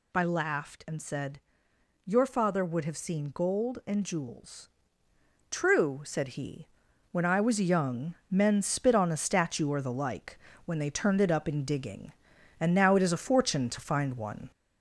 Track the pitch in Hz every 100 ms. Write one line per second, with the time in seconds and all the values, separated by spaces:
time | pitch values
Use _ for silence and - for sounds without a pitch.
0 | _ 185 175 170 156 147 - - - 156
1 | - 147 139 143 _ _ _ _ _ _
2 | - 233 262 254 214 190 180 165 151 151
3 | - 160 143 - 175 196 240 247 - 202
4 | 190 165 123 - - - - _ _ _
5 | _ _ _ _ _ - 359 381 156 135
6 | 147 - 131 - - - - _ _ _
7 | _ 175 175 190 226 208 180 175 135 120
8 | 156 - _ 185 208 208 190 - 254 233
9 | 175 156 - 190 170 - 147 143 131 123
10 | 139 98 - - - - - 165 147 -
11 | 202 196 196 156 156 147 135 143 120 98
12 | - _ _ _ - _ 165 180 190 196
13 | 185 170 - 262 254 147 123 - - 147
14 | 139 123 104 - - _ _ _